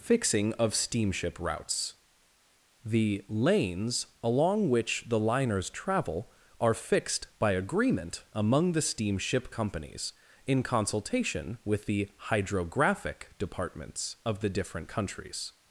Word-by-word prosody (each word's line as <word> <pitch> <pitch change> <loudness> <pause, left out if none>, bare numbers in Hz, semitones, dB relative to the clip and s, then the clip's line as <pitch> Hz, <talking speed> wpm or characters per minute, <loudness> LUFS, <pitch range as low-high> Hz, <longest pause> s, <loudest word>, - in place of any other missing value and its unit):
Fixing 115 - +4
of 110 -1 +1
steamship 105 -7 +1
routes - - -2 0.9
The 110 -2 +1
"lanes" 115 - +2 0.2
along 170 - +4
which 115 -2 +2
the 115 -2 +2
liners 110 -5 +1
travel - - -2 0.3
are - - +5
fixed - - 0
by 110 -2 +3
agreement 95 - 0
among 130 +12 +4
the 160 -2 +2
steamship 120 -5 0
companies 90 -10 -5 0.3
in 130 -1 +3
consultation 120 - -1
with 105 0 -1
the 100 -1 0 0.2
Hydrographic 100 -5 +1
departments - - -5
of 110 -4 -1
the 105 0 0
different 95 - -5
countries. - - -5
110 Hz, 110 wpm, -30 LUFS, 100-135 Hz, 0.9 s, are